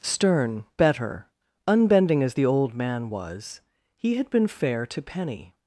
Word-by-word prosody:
Stern, 125 - +1
better, 140 - +1 0.4
unbending 195 -8 +5
as 130 -3 -2
the 140 - +1
old 135 -2 +1
man 120 -2 -5
was, 95 0 -10 0.3
he 235 +1 -1
had 275 +1 -3
been 230 -3 +3
fair 125 - -3
to - - -8
Penny. 130 - -9
135 Hz, 150 wpm, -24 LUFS, 115-185 Hz, 0.4 s, unbending